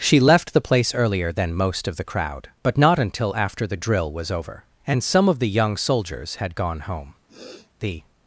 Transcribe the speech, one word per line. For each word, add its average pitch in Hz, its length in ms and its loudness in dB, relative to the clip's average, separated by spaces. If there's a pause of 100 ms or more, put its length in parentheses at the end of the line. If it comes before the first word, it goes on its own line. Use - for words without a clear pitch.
She 151 160 6
left 151 340 6
the - 140 2
place 127 280 2
earlier 98 360 0
than 85 220 -2
most 92 340 0
of 90 100 -6
the 87 120 -8
crowd, 76 400 -6 (120)
but 127 160 0
not 156 200 6
until 107 380 -2
after 107 320 -2
the 98 80 -4
drill 90 340 0
was 82 220 -6
over - 320 -6 (240)
and 127 160 0
some 190 240 4
of 147 120 2
the 120 100 0
young 107 260 2
soldiers 90 600 -4
had 92 200 -6
gone 82 240 -4
home. 78 360 -10 (640)
The 95 240 -6 (240)